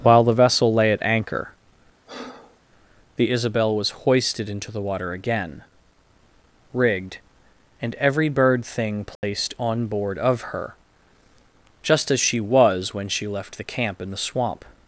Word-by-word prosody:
While 115 0 +9
the 120 0 +4
vessel 120 -1 +5
lay 110 -1 +4
at 105 - 0
anchor, 110 -2 -1 1.7
the 120 0 +2
Isabel 115 -3 +1
was 105 0 0
hoisted 125 -4 +1
into 100 0 -8
the 110 - -7
water 95 -3 -5
again, 90 - -5 1.1
rigged, 100 -7 0 0.6
and 115 0 -5
every 150 +3 +2
bird 130 -4 +3
thing 110 -3 -4
placed 100 0 -4
on 115 -1 -2
board 100 -2 -4
of 125 -2 +1
her, - - -8 1.1
just 155 -2 +2
as 130 -3 +3
she 120 - +3
was 105 -4 +3
when 100 -1 -7
she 105 +2 -2
left 100 -1 -8
the - - -9
camp 110 -8 -4
in 95 +2 -9
the 95 - -10
swamp. 95 - -3
110 Hz, 145 wpm, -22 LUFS, 100-120 Hz, 1.7 s, While